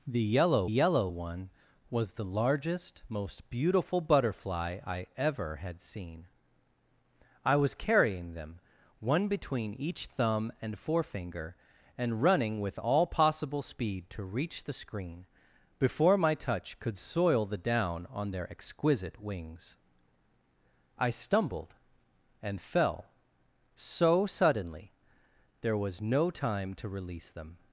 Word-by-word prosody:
The 120 -3 0
yellow 120 - +5
yellow 130 - +4
one 85 +1 -7 0.4
was 115 -4 -1
the 110 -1 -5
largest, 140 - -1
most 100 -5 -7
beautiful 180 +7 +2
butterfly 100 - +1
I 90 0 -5
ever 105 - -1
had 90 +1 -10
seen. 85 -5 -10 1.2
I 145 - +6
was 140 -1 +3
carrying 95 - +3
them, 80 +1 -12 0.4
one 150 - +2
between 130 - -3
each 145 - -4
thumb 110 -2 0
and 110 -1 -6
forefinger, 90 - -3 0.4
and 120 -2 -2
running 115 - +4
with 100 -1 -4
all 140 +10 +4
possible 155 -3 +2
speed 100 -9 -5
to 105 - -8
reach 125 - -4
the 145 - -6
screen 90 -7 -8 0.5
before 160 +9 +5
my 160 -4 +4
touch 120 - -4
could 115 -4 -4
soil 165 - +3
the 105 +1 -5
down 90 -5 -1
on 105 -1 -5
their 90 -2 -6
exquisite 125 -7 -1
wings. 85 -5 -9 1.2
I - - +2
stumbled, - - 0 0.7
and 100 -3 -5
fell, - - +1 0.7
so 170 +3 +3
suddenly, 110 - +1 0.7
there 110 -2 +1
was 100 -1 -3
no 140 +11 +2
time 100 - -3
to 110 - -9
release 90 -4 -8
them. 85 +1 -14
110 Hz, 125 wpm, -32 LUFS, 90-145 Hz, 1.2 s, I